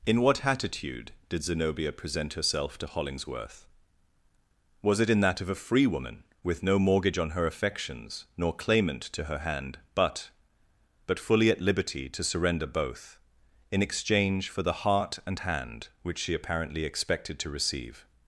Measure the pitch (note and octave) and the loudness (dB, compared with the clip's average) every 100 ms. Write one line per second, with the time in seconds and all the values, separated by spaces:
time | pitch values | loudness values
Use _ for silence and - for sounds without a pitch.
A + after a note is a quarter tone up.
0 | - A#2 B2+ C3+ C#3 C3 G2+ - C#2+ A#1+ | 4 6 6 4 2 0 -2 -6 -8 -10
1 | A1+ - _ E2+ F2+ E2 D#2+ D2+ D2+ - | -14 -20 _ -4 0 0 0 0 -4 -4
2 | D#2+ D2+ D2+ D#2+ - D2+ C#2+ - - F2 | -6 -4 -4 -2 -2 -2 -4 -8 -8 -6
3 | C#2+ C2 - B1 A1 - _ _ _ _ | -6 -8 -8 -8 -10 -16 _ _ _ _
4 | _ _ _ _ _ _ _ _ G2+ G#2 | _ _ _ _ _ _ _ _ 2 4
5 | A2+ G#2+ G2 F2+ F#2 F#2+ - B2+ C3+ D2 | 4 6 4 2 -6 -6 2 4 4 0
6 | A#1+ G#1+ _ _ F2 E2+ F#2 G2 F#2+ G2 | -6 -14 _ _ -4 0 2 4 6 4
7 | F#2 F2+ D#2+ E2 E2 - G2+ - - B1 | 4 0 -2 0 -2 0 -4 -4 -10 -10
8 | A1 - - - E2+ - - A2 F2+ C2+ | -12 -14 -14 -2 -2 -2 2 4 4 -2
9 | - - D2 D2 D#2+ C#2+ C2+ - _ F#2+ | -8 -8 -6 -6 -4 -6 -8 -14 _ 2
10 | F2+ - - _ _ _ _ _ _ _ | 2 0 -14 _ _ _ _ _ _ _
11 | - F#2 - A2 A2 - F#2 G2 - C#2 | -4 -4 4 6 6 6 2 2 0 -6
12 | C2 - E2+ E2+ F2 E2+ D2 D#2+ C#2 - | -8 -4 -2 2 2 2 0 -2 -2 -6
13 | - - _ _ _ _ _ G2 G2+ - | -18 -20 _ _ _ _ _ 0 2 0
14 | - G#2 G2 F#2+ - - F2 - G#2 G2+ | 2 4 4 0 -4 -2 -2 0 2 2
15 | G#2 - - F#2+ F#2 D2+ A#1+ A1+ - _ | 0 -8 -8 -6 -4 -4 -4 -12 -16 _
16 | F2+ F2 - D#2+ - E2+ D#2+ D2+ D2+ - | -8 -6 -2 -4 -2 -4 -2 -4 -4 -4
17 | - E2+ - D2+ D#2+ C#2+ - C#2 A#1 A1+ | -2 -2 -2 -8 -8 -4 -4 -4 -10 -16
18 | _ _ | _ _